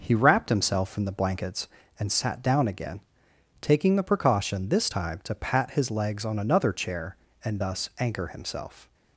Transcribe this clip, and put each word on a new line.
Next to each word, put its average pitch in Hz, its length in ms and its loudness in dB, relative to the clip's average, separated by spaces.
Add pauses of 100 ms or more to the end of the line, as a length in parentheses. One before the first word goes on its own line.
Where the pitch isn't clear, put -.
He 120 140 2
wrapped 143 340 6
himself 98 480 0
in 104 80 -2
the 98 60 -4
blankets 92 560 -4 (320)
and 101 120 -2
sat - 300 -2
down 127 260 2
again, 80 340 -8 (600)
taking 190 340 4
the 196 80 2
precaution 104 680 2
this 190 200 0
time 170 360 -4
to - 100 -6
pat - 380 0
his 135 180 0
legs 107 360 -4
on 110 140 -2
another 120 320 2
chair 90 460 -6 (260)
and 104 180 -2
thus 95 320 -4 (100)
anchor 107 280 -2
himself. - 600 -10 (300)